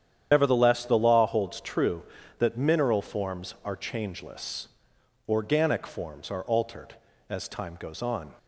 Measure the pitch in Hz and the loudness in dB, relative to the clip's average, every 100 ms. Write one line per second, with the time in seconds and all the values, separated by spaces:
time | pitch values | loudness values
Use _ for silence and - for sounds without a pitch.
0 | _ _ _ 147 139 123 120 120 - 117 | _ _ _ 4 4 6 6 4 2 4
1 | 117 117 110 113 95 - - - 127 85 | 6 6 4 2 -2 -8 -6 0 0 -2
2 | - - - _ 117 117 147 165 135 107 | -10 -20 -20 _ -2 0 2 2 2 2
3 | - 107 95 90 90 - 104 95 - 117 | 0 -4 -4 -6 -10 -10 -8 -8 -6 -6
4 | 104 90 - - - - - _ _ _ | -6 -8 -14 -12 -12 -12 -14 _ _ _
5 | _ _ - 110 101 151 160 110 - - | _ _ -2 -2 2 2 2 0 -4 -10
6 | 82 73 - 95 95 117 113 82 - - | -10 -10 -8 -8 0 0 0 -8 -18 -20
7 | _ _ _ 98 - - 92 85 85 80 | _ _ _ -8 -6 -8 -10 -8 -12 -6
8 | 123 107 76 - | -4 -4 -8 -18